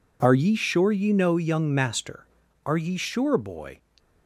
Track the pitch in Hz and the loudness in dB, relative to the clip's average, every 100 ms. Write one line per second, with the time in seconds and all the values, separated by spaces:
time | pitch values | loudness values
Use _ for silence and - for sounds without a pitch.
0 | _ _ 127 131 175 220 - 175 196 202 | _ _ 4 6 4 0 0 0 0 0
1 | 208 202 180 170 160 160 156 139 131 - | 0 2 2 0 0 -2 0 0 0 -4
2 | - - _ _ _ _ - 160 160 185 | -10 -18 _ _ _ _ -4 -4 -2 -6
3 | - 233 285 247 101 82 71 - _ _ | -6 -4 0 0 -2 -12 -14 -16 _ _
4 | _ _ | _ _